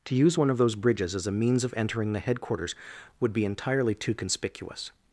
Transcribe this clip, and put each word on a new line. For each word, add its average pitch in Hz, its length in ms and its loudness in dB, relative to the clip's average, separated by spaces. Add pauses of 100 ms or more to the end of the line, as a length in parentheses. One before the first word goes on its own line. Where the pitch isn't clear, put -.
To 131 100 -2
use 160 240 4
one 147 120 4
of 131 80 2
those 120 180 4
bridges 101 400 2
as 95 120 -2
a 101 40 0
means 117 320 2
of 127 120 -4
entering 107 380 -2
the 104 60 -2
headquarters 107 560 -4 (440)
would 113 140 0
be 107 120 2
entirely 117 500 0
too 110 200 -2
conspicuous. - 760 -6 (220)